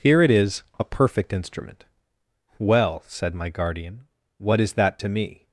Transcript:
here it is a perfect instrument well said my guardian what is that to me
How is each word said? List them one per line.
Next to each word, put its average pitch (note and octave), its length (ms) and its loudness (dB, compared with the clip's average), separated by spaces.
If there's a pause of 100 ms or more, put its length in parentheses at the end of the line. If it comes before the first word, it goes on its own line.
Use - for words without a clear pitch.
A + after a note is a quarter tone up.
here D#3 220 6
it D3+ 80 4
is G2+ 320 2 (160)
a A2+ 40 -4
perfect - 480 0
instrument - 540 -10 (720)
well G#2+ 480 0
said F2 300 -8
my F2 140 -8
guardian E2+ 580 -8 (320)
what G#2+ 200 0
is G#2+ 140 0
that G2 260 0
to G#2 100 -6
me G#2 440 -8